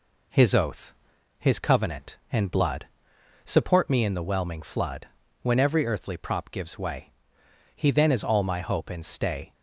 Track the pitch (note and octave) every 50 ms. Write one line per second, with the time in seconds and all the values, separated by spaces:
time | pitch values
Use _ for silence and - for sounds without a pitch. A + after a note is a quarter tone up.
0 | _ _ _ _ _ _ - C3+ B2+ G#2+ - G#2 E2 D2 - - - - _ _
1 | _ _ _ _ _ _ _ _ - C#3 A#2+ - - - C#3 G#2+ G#2+ F2+ D2+ C2+
2 | - - - _ _ _ - A2+ G2+ F#2 - F#2+ F#2 D2 C2 C#2+ - _ _ _
3 | _ _ _ _ _ _ _ _ _ - - D#3+ - - F#3 F#3 - - C#3 B2
4 | A2+ G#2 F#2+ F2+ E2 F#2 G2 F#2+ F2+ F2 E2+ D#2+ - - - A#2+ F2+ D2 C2+ C#2
5 | - - _ _ _ _ _ _ _ B2 A#2+ B2 C3+ D3 D3 D#3+ C3+ A2+ A2+ G2
6 | - - F2+ - - - A2 F2 - - - G2 F2 - - - F#2+ E2+ D2+ C2+
7 | - _ _ _ _ _ _ _ _ _ _ _ _ _ _ - - C#3+ A#2+ D3
8 | D3+ D#3 C3+ G#2 - A#2+ A2+ G#2 F#2+ F#2+ F2+ F2 F#2 - G2 E2+ - - F2+ E2
9 | E2 - - - - F2+ D2+ C#2 C#2+ - _ _